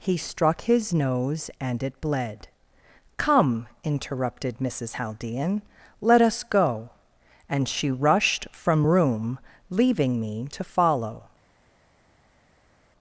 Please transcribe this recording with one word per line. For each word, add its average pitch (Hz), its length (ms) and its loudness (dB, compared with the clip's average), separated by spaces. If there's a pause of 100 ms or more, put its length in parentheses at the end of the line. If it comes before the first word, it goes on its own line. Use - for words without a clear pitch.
He 180 160 -2
struck - 440 -2
his 233 300 0
nose 139 680 -2
and 127 240 -4
it 135 180 -8
bled" 123 460 -4 (680)
"Come," 143 500 2 (160)
interrupted 131 760 -4
Missus 123 360 -6
Haldean, 123 680 -4 (380)
"let 233 220 6
us 226 200 2
go," 120 500 0 (580)
and 139 180 0
she - 240 -4
rushed 147 580 2
from 156 380 0
room, 131 540 2 (300)
leaving 180 500 2
me 110 300 -6
to - 160 -10
follow. 131 640 -2 (1700)